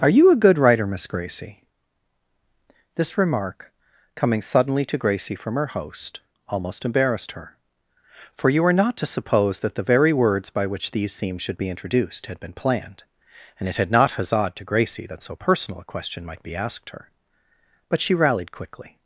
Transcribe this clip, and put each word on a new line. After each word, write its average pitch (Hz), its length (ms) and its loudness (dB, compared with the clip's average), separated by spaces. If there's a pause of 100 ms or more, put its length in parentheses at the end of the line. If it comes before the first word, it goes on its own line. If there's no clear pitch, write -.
"Are 160 160 4
you 349 140 8
a 247 100 4
good 190 160 6
writer, 120 300 6
Miss 98 180 -4
Gracie?" 92 560 -8 (1300)
This - 240 -2
remark, 127 520 -2 (440)
coming 113 260 2
suddenly 135 440 2
to - 120 -4
Gracie 101 380 -2
from 107 180 -8
her 143 240 -4
host, - 440 -8 (260)
almost 92 380 -6
embarrassed 123 480 -2
her, - 220 -16 (800)
for - 160 0
you 156 160 2
are 175 80 4
not 202 240 2
to - 80 -2
suppose 101 540 2
that - 160 -4
the 107 160 -2
very 143 200 6
words 110 380 2
by 101 160 -2
which 98 240 -6
these 101 280 -4
themes 92 260 -6
should 95 140 -6
be 95 120 -4
introduced 92 560 -2
had - 140 -12
been - 140 -14
planned, - 500 -4 (560)
and 95 100 -4
it - 80 -4
had 95 140 0
not 120 220 4
huzzaed 101 420 -2
to - 80 -14
Gracie 104 420 -2
that 92 160 -12
so - 140 -8
personal - 460 -2
a - 100 -18
question 87 340 -8
might 80 160 -12
be 82 140 -10
asked 104 340 -6
her. - 220 -18 (760)
But 160 140 -2
she - 140 2
rallied 131 360 2
quickly. - 540 -16